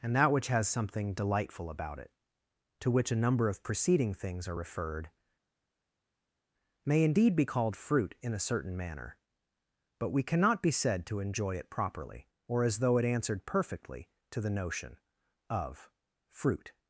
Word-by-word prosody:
And 120 +1 -1
that 145 +2 +7
which 135 -3 +2
has 115 -5 +2
something 105 -2 -2
delightful 100 -3 -2
about 80 - -8
it, - - -16 0.7
to - - 0
which 125 +1 +3
a 115 -2 +2
number 120 -1 +4
of 100 - -6
preceding 110 - +2
things 90 -2 -7
are 85 - -5
referred, 80 -1 -6 1.7
may 155 +3 +5
indeed 200 +6 +6
be 150 -3 +5
called 115 -6 -1
fruit 140 - 0
in 120 -2 -3
a 105 - -4
certain 95 -2 -2
manner; 80 -9 -9 0.8
but - - -2
we 140 0 +2
cannot 190 - +3
be 170 -4 +4
said 110 -10 +1
to 105 -1 -4
enjoy 100 -1 -2
it - - -9
properly - - -6 0.2
or 120 0 +2
as 115 -1 +1
though 125 -1 +5
it 120 - +2
answered 110 -5 -1
perfectly 195 -3 -4 0.2
to 115 - -4
the 105 - -2
notion 95 -4 -4 0.5
of - - -5 0.4
fruit. - - -3
115 Hz, 165 wpm, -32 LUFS, 95-130 Hz, 1.7 s, that